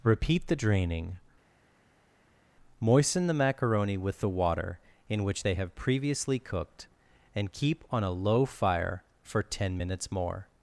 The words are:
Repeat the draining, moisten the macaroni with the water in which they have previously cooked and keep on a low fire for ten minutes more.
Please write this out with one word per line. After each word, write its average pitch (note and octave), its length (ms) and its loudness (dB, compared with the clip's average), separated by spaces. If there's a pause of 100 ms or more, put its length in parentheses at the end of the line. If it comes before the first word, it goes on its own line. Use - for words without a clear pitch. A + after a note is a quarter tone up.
Repeat A#2 440 2
the E3+ 80 0
draining, F2+ 640 0 (1600)
moisten C#3+ 480 4
the E3+ 60 0
macaroni A2+ 640 0
with F#2+ 240 -4
the G#2+ 80 0
water F2 500 0 (300)
in G#2 160 -2
which G2 180 -4
they G2 140 0
have F#2 200 -4
previously C3+ 640 -2
cooked - 480 -8 (480)
and G2+ 180 -4
keep D3+ 380 -2
on A2+ 120 0
a F#2+ 80 0
low G2+ 340 2
fire F2+ 580 -2 (200)
for - 180 -2
ten F#2 380 -4
minutes F2+ 340 -6
more. F2+ 380 -6 (160)